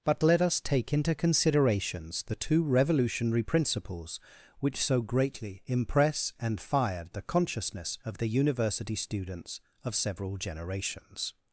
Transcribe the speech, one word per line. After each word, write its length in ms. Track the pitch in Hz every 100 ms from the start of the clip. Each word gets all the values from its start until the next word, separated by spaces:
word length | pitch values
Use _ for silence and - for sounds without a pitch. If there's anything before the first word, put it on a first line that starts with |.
But 200 | - 151
let 180 | 156 165
us 180 | 175 -
take 340 | - 139 -
into 200 | 147 151
considerations 1080 | 160 170 160 160 147 135 101 - 87 80 -
the 120 | -
two 280 | 107 - 156
revolutionary 800 | 156 127 143 156 120 - 117 117
principles 800 | 113 165 151 110 - 87 82 - - - - -
which 160 | 139 -
so 240 | - 127
greatly 640 | 107 123 139 - 107 95 -
impress 680 | 123 113 143 151 - - -
and 220 | 113 107
fired 520 | - 143 117 90 87
the 100 | 101
consciousness 760 | - 170 175 110 - 101 82 -
of 140 | 110 107
the 100 | 117
university 680 | 117 147 123 110 - 107
students 640 | 107 - 104 92 87 - - _ _
of 140 | 127 107
several 400 | 107 92 95 95
generations. 960 | 95 80 85 95 - - _ - - _ _